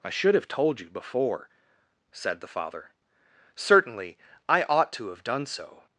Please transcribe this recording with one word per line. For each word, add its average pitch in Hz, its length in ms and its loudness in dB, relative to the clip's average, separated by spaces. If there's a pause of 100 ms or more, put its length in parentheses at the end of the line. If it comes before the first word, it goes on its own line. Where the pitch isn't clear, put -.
"I 98 60 -8
should 202 260 2
have 156 120 0
told 139 320 0
you 87 100 -16
before," 113 580 -4 (640)
said 87 300 -6
the - 60 -14
father; 80 460 -10 (600)
"certainly 110 640 2 (320)
I 170 140 4
ought 151 320 2
to 107 160 -8
have 90 140 -14
done 135 200 -4
so." - 380 -12 (180)